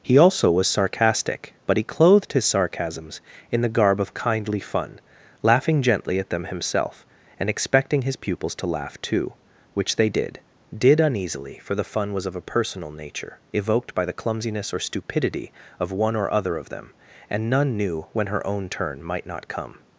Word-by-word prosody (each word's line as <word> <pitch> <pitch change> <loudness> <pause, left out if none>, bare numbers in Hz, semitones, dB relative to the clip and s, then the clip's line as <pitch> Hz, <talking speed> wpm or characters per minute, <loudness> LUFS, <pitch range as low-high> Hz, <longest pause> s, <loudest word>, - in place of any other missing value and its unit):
He 130 - +6
also 185 +5 +8
was 90 +2 +3
sarcastic, 110 +3 +1
but - - +3
he 110 - +2
clothed 180 - +6
his 135 -6 +3
sarcasms 80 -5 -1 0.3
in 120 - +1
the 120 - +2
garb 105 -3 +4
of 100 - -3
kindly 110 -3 -1
fun, - - -5 0.4
laughing 130 +6 +4
gently 105 -6 +2
at 95 0 -4
them 85 0 -2
himself, 90 -2 -3 0.3
and 100 - -1
expecting 135 +6 +2
his 135 +1 -2
pupils - - -4
to - - -5
laugh 75 -4 -5
too; - - -2 0.4
which 100 -1 0
they 110 -1 +4
did 105 - -3 0.4
did 135 +8 +7
uneasily, 90 - -1
for - - -3
the 100 0 -1
fun 105 -1 -3
was 95 -1 -3
of 95 -1 -5
a 90 - -7
personal 95 -9 -3
nature, 75 -1 -10
evoked 110 +4 0
by 90 - 0
the 90 - -3
clumsiness 110 -1 -4
or - - -2
stupidity - - -3 0.3
of 90 - -2
one 110 +4 0
or 105 -3 -1
other 105 -3 0
of - - -8
them, - - -12 0.3
and 110 +2 -2
none 135 -2 +2
knew 90 -6 -3
when 105 -3 -1
her 105 0 -3
own 100 -1 -3
turn - - -5
might - - -5
not - - -9
come. - - -8
105 Hz, 185 wpm, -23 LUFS, 95-120 Hz, 0.4 s, also